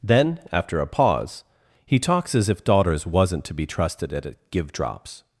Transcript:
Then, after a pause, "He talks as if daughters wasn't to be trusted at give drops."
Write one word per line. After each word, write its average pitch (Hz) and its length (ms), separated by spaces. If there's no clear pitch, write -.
Then, 143 360
after 87 280
a 71 80
pause, 82 560
"He 131 140
talks 175 340
as 110 160
if 101 140
daughters 90 420
wasn't 87 400
to - 80
be 76 120
trusted 78 480
at 71 120
give 80 200
drops." - 520